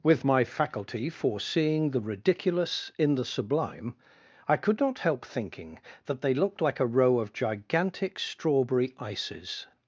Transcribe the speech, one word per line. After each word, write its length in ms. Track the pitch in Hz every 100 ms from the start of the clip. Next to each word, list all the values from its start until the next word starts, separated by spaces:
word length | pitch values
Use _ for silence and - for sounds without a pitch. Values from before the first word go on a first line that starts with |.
With 220 | 156 147
my 220 | 139 131
faculty 640 | 120 - 151 113 101 110 139
for 320 | - 135 104
seeing 500 | - 165 156 156 156
the 80 | 131
ridiculous 960 | 107 101 - 160 185 175 170 - - -
in 180 | 151
the 100 | 135
sublime 720 | 123 - 104 147 131 - 117 - _ _ _ - -
I 100 | 147
could 220 | - 220
not 200 | 277 254
help 260 | 175 131
thinking 560 | - 135 101 - 80 80 - -
that 160 | - 139
they 120 | 139
looked 280 | 131 196 -
like 180 | 156 -
a 80 | 123
row 320 | 123 127 123
of 140 | 104
gigantic 880 | - 117 107 - 165 185 - 190 -
strawberry 760 | - - 160 139 123 127 127 -
ices. 680 | 110 101 - 101 - - - _